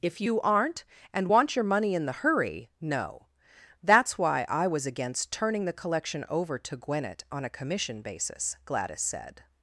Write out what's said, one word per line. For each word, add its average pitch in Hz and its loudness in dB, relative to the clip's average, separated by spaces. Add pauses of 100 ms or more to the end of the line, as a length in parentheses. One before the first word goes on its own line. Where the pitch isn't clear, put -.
"If 175 -2
you 226 0
aren't, 214 2 (300)
and 196 0
want 233 6
your 233 2
money 202 2
in 160 0
the 131 -2
hurry, 120 0 (120)
no." 131 -4 (560)
"That's 214 8
why 147 2
I 170 2
was 147 0
against 127 -4
turning 220 -2
the 175 -2
collection 165 -4
over 160 -2
to - -10
Gwinnett 131 -6
on 139 -6
a 120 -6
commission 135 -6
basis," - -6
Gladys 98 -2
said. - -8 (200)